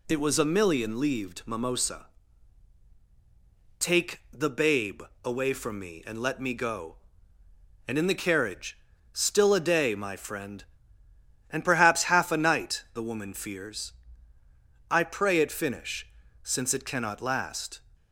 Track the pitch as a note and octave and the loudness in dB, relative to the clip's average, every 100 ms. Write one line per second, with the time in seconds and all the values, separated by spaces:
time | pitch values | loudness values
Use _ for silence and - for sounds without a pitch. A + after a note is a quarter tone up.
0 | - D#3+ D3 D3 D3+ F3+ G#3 C#3 A2 A2+ | -2 0 2 2 4 4 4 4 0 0
1 | D3 B2 F#2+ - - A2+ B2 B2 - D#2+ | 0 0 -6 -10 -8 -4 -2 0 -2 -4
2 | - _ _ _ - - - - - - | -16 _ _ _ -20 -20 -20 -20 -20 -20
3 | _ - _ - _ _ - _ - F3 | _ -20 _ -20 _ _ -20 _ 2 2
4 | F3 - - B2 D3 B2 D#3 C#3 G#2 D#2+ | 0 -14 -18 -4 -4 2 2 2 0 -10
5 | - - B2 B2 C3 C3+ B2 G#2 F#2 E2 | -18 -8 -6 -2 -2 -2 -6 -8 -10 -14
6 | - A2 B2+ B2+ C3 B2 A#2+ G#2 E2 - | -12 -4 -4 -2 -6 -4 -4 -4 -10 -16
7 | - _ - - - - - - - C#3 | -20 _ -20 -20 -20 -20 -20 -18 -4 -2
8 | F3+ F3+ F3+ D#3+ A2+ F2 - - - _ | 0 0 2 2 0 -4 -14 -16 -20 _
9 | - - - - G3+ G3 D3+ E3+ C3+ G2+ | -14 -4 0 4 4 4 4 2 2 -2
10 | G2+ F#2+ - G#2 G2 G2+ - - - - | -6 -8 -8 -10 -10 -14 -18 -20 -20 -20
11 | - - - - _ D#3 F3+ E3 E3+ E3+ | -20 -20 -20 -20 _ -2 2 8 8 6
12 | - F3 E3 D#3+ D#3+ C#3+ - - - A#2 | 4 4 4 2 4 2 -2 -8 -8 -8
13 | A2+ A2 G2 G2 G#2+ F#2+ G#2 G#2+ - - | -6 -6 -8 -8 -8 -8 -10 -12 -12 -14
14 | - - - - - - - - - E3 | -20 -20 -20 -20 -20 -20 -20 -20 0 0
15 | E3+ - G3+ F3 D3 - D#3 F#2+ - - | 0 0 2 4 2 0 -4 -4 -8 -10
16 | - - - - - - B2+ C3 - C3+ | -12 -20 -20 -18 -6 -4 -2 -4 -4 -4
17 | A2+ G#2 B2+ C3 F2+ - - - - - | -4 -4 -2 -2 -2 -8 -10 -14 -20 -20
18 | _ | _